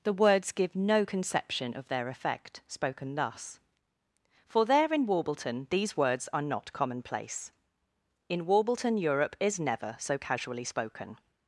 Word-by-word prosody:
The 210 - +2
words 195 -2 +6
give 185 -2 -1
no 205 +2 +4
conception 185 -10 -2
of 135 -1 -11
their 125 -2 -1
effect, 130 -3 -5
spoken 135 +2 -5
thus. 145 - -4 0.9
For 225 -1 +4
there 300 +5 +5
in 285 -5 +3
Warbleton 150 -8 -1
these 195 +1 0
words 125 -3 +2
are - - +1
not 145 -2 -4
commonplace. 125 -3 -4 0.8
In 175 -1 -2
Warbleton, 225 +4 +3
Europe 150 -6 +1
is 200 -2 +2
never 115 -7 -3
so 140 - -1
casually 125 -2 -4
spoken. 110 -2 -6
155 Hz, 140 wpm, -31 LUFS, 130-205 Hz, 0.9 s, words